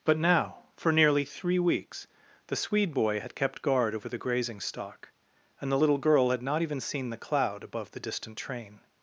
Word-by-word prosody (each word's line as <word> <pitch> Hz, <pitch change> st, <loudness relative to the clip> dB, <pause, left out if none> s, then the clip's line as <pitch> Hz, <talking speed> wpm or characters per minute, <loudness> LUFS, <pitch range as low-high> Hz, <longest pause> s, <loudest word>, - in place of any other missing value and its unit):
But 155 Hz, 0 st, +4 dB
now, 170 Hz, +2 st, +3 dB, 0.2 s
for 165 Hz, -, +1 dB
nearly 150 Hz, -2 st, +5 dB
three 180 Hz, +5 st, -1 dB
weeks, 175 Hz, -1 st, -1 dB, 0.4 s
the -, -, -3 dB
Swede 210 Hz, -6 st, +1 dB
boy 110 Hz, -5 st, +1 dB
had -, -, -11 dB
kept 135 Hz, 0 st, -2 dB
guard 125 Hz, -6 st, +2 dB
over 110 Hz, -2 st, -6 dB
the 120 Hz, -, -4 dB
grazing 120 Hz, -3 st, -2 dB
stock, -, -, -7 dB, 0.5 s
and 135 Hz, -, -4 dB
the 135 Hz, -, +3 dB
little 145 Hz, 0 st, +4 dB
girl 140 Hz, -3 st, +4 dB
had 125 Hz, -1 st, 0 dB
not 145 Hz, +5 st, -1 dB
even 150 Hz, -4 st, -2 dB
seen 130 Hz, -1 st, -4 dB
the 115 Hz, -, -6 dB
cloud -, -, -1 dB
above -, -, -7 dB
the -, -, -10 dB
distant 110 Hz, -1 st, -6 dB
train. 115 Hz, -5 st, -8 dB
135 Hz, 200 wpm, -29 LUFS, 120-155 Hz, 0.5 s, nearly